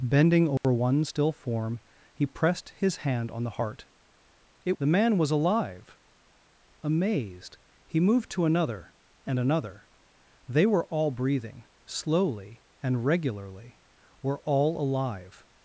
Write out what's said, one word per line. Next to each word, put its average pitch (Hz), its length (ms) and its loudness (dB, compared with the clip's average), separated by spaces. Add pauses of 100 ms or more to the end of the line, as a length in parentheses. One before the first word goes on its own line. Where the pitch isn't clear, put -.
Bending 156 460 4
over 135 240 2
one 127 320 2
still 147 300 -2
form, 113 480 -6 (340)
he 143 100 0
pressed - 440 -2
his - 280 -2
hand 120 360 -2
on 117 100 -6
the 120 160 -6
heart. - 280 -6 (760)
It! 180 140 -2
The 139 80 -2
man 202 320 4
was 160 100 2
alive! 151 720 -2 (840)
Amazed, 151 760 -2 (280)
he 160 140 0
moved 220 300 2
to 170 160 0
another 143 480 0 (320)
and 127 120 0
another: 123 480 -2 (600)
they 143 160 4
were 214 200 2
all 156 260 -2
breathing, 123 560 -4 (180)
slowly 123 760 -2 (180)
and 127 240 0
regularly 113 760 -4 (440)
were 135 220 -2
all 151 360 0
alive! 131 640 -4 (200)